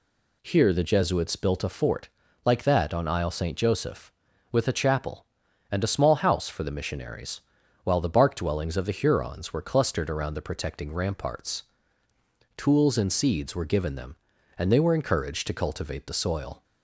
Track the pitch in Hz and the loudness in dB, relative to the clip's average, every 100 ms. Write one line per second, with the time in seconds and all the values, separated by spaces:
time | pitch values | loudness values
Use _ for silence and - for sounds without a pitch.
0 | _ _ _ _ - 170 113 87 87 101 | _ _ _ _ 0 4 4 4 2 2
1 | 90 90 82 - 98 92 95 - 143 - | 4 0 -2 -2 0 0 -2 0 0 0
2 | - _ _ _ - 123 - 135 76 85 | -6 _ _ _ 0 2 2 2 2 -2
3 | 80 85 85 - 87 76 117 110 - - | 0 0 -2 -2 -4 0 0 2 -4 -12
4 | - _ _ _ _ 117 123 120 135 135 | -20 _ _ _ _ 0 0 0 0 0
5 | - - _ _ _ _ _ 98 107 - | -2 -12 _ _ _ _ _ -2 0 4
6 | 147 147 190 101 - - 76 73 - 69 | 4 4 2 0 -4 -6 -6 -6 -6 -8
7 | 60 55 - - _ _ _ _ - 90 | -10 -12 -12 -12 _ _ _ _ 0 0
8 | 82 113 135 - 82 76 80 90 92 - | 4 4 4 2 -2 -2 -2 -2 -2 0
9 | 147 107 60 - 90 - - 135 127 - | 2 2 0 -10 -8 -8 0 2 2 -2
10 | 76 78 76 76 - 85 78 - 76 80 | -4 -4 -4 -6 -8 -6 -6 -6 -8 -2
11 | 95 95 65 - - - _ _ _ _ | -4 -4 -8 -8 -8 -10 _ _ _ _
12 | _ _ _ _ _ - - 147 147 117 | _ _ _ _ _ -4 2 4 4 2
13 | 95 - 143 85 69 87 78 101 87 65 | 0 0 0 0 -4 -6 0 0 0 -6
14 | 64 - _ _ _ - 90 123 170 160 | -12 -16 _ _ _ -4 2 4 4 0
15 | - 82 67 71 - 85 82 - 73 69 | 0 -2 -2 -6 -6 -2 -2 -2 -6 -6
16 | - - 92 80 64 - _ _ | -6 -4 -2 -2 -6 -14 _ _